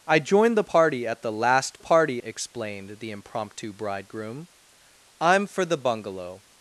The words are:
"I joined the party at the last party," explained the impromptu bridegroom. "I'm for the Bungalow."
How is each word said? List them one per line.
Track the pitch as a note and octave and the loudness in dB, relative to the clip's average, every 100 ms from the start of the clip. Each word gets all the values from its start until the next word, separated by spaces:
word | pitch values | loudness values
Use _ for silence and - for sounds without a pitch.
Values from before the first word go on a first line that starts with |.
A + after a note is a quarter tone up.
| - | 4
"I | D#3 | 2
joined | C3 G3 A#3 A3 | 4 4 6 2
the | |
party | F#3+ E3+ D#3+ C3 | 2 4 4 0
at | A2+ A#2 | -4 -6
the | A#2+ | -6
last | G#2+ A#2 C3 - - | 0 2 2 2 -12
party," | - E3 D#3 A#2+ | 2 2 4 -2
explained | A2+ - - A#2+ G#2+ G2+ G2 G#2 | -10 -12 -12 -8 -8 -8 -14 -14
the | A2+ | -12
impromptu | G2+ - A#2+ G#2 - A2+ | -12 -10 -8 -8 -10 -14
bridegroom. | G2 G#2+ G2 G2 A2 G#2+ C3 E3+ _ _ _ _ _ _ _ | -8 -8 -8 -8 -12 -10 -12 -16 _ _ _ _ _ _ _
"I'm | E3 F#3+ G3+ | 2 2 0
for | - | -4
the | F3+ D#3+ | -2 -2
Bungalow." | B2+ A2 G#2 F#2+ F2+ F#2+ _ _ | -2 -4 -6 -10 -12 -14 _ _